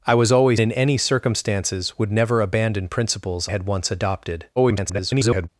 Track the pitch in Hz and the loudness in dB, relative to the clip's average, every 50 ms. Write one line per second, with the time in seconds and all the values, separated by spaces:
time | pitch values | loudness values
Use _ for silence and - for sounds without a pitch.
0 | _ - 120 120 117 107 127 127 131 131 117 110 110 113 117 127 131 143 143 120 | _ 2 4 4 4 4 4 4 6 4 4 4 2 2 2 2 2 2 2 0
1 | - - 135 123 - 123 107 - - 113 104 98 92 - 101 92 90 - - - | 0 0 -2 0 0 -2 -2 -2 -2 -2 -2 -2 -2 -4 -4 -4 -6 -8 -4 -4
2 | 110 101 107 113 117 110 120 113 104 95 92 110 110 110 104 101 92 90 - - | -4 0 2 0 2 2 2 0 0 0 0 0 0 0 -2 -4 -6 -4 -4 -4
3 | 117 104 - 101 - 95 90 87 - - 107 101 92 98 101 95 90 - 101 90 | -2 -2 -4 -6 -6 -6 -6 -6 -4 -4 -4 -4 -2 -2 -2 -2 -2 -4 -4 -2
4 | 107 95 95 - - - 85 82 - _ _ 123 127 123 110 98 98 - 90 101 | -2 -4 -4 -4 -6 -8 -8 -8 -10 _ _ 2 2 2 2 0 -2 -4 -4 -6
5 | 92 - 127 135 117 113 110 95 85 85 _ | -4 -2 0 2 2 2 2 0 -2 -4 _